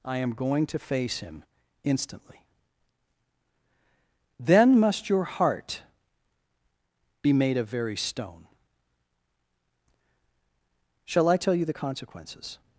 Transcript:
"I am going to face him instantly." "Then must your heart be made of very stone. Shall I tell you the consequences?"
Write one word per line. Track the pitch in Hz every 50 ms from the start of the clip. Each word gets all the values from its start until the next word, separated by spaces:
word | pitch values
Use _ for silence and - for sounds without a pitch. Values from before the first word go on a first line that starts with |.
| -
"I | 131 131
am | 127 127 123 113
going | 120 127 131 139 147 156
to | - - 151
face | - - 139 131 127 110 - -
him | 104 85 78 78 - _ _ _ _ _ _ _ -
instantly." | 143 139 131 - - - 98 _ - - - _ _ _ _ _ _ _ _ _ _ _ _ _ _ _ _ _ _ _ _ _ _ _ _ _ _ _ _ _ _ _ _ _ _ _ _ _ _ _ -
"Then | 123 135 175 208 233 254 269 226
must | 214 214 185 - - -
your | 202 190 175
heart | - - - 185 151 104 - - - - - - _ _ _ _ _ _ _ _ _ _ _ _ _ _ _ _ _ _ _ _ _ _ _ _ _ _ _
be | - 143 143
made | 135 135 131 127
of | 127 113
very | 104 127 123 117 113 104
stone. | 98 - - - 131 110 92 85 85 82 _ _ _ _ _ _ _ _ _ _ _ _ _ _ _ _ _ _ _ _ _ _ _ _ _ _ _ _ _ _ _ _ _ _ _ _ _ _ _ _ _ _ _ _ _ _ _ _ _ _ _ _
Shall | - - 175 160
I | 170 180
tell | 180 - 196 180
you | 175 165
the | 156
consequences?" | 151 - - 139 131 - 123 - - 90 - - - - - - - _ _ _ _